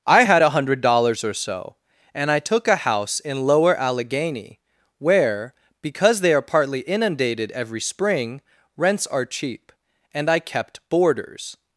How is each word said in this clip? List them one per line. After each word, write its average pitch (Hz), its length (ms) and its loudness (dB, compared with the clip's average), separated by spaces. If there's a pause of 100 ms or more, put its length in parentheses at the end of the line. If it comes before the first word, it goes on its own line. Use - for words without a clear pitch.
I 196 180 6
had 190 220 6
a 151 80 4
hundred 139 300 0
dollars 120 440 2
or 107 100 -4
so, - 420 -10 (380)
and 147 180 -2
I 151 80 2
took 220 280 -2
a 208 80 4
house 104 440 -4
in 135 260 -6
lower 160 300 4
Allegheny, 127 840 -6 (380)
where, 131 560 0 (280)
because 196 380 0
they 175 140 4
are 139 80 4
partly 139 380 0
inundated 135 720 -2
every 113 280 -8
spring, 147 640 -4 (340)
rents 190 300 0
are 127 200 -2
cheap, - 460 -10 (420)
and 151 160 -2
I 165 100 2
kept - 400 -6 (100)
boarders. 165 680 -2 (180)